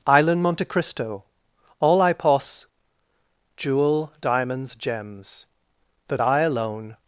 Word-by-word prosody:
Island 155 +5 +6
Monte 175 +1 0
Cristo, 110 - -4 0.5
all 170 +5 +5
I 180 -1 +5
poss... 140 -4 0 0.9
jewel, 145 +3 0
diamonds, 130 -1 -2
gems; 105 -3 -8 0.6
that - - -2
I 140 +3 +3
alone... 110 -7 -3
140 Hz, 100 wpm, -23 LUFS, 115-155 Hz, 0.9 s, Island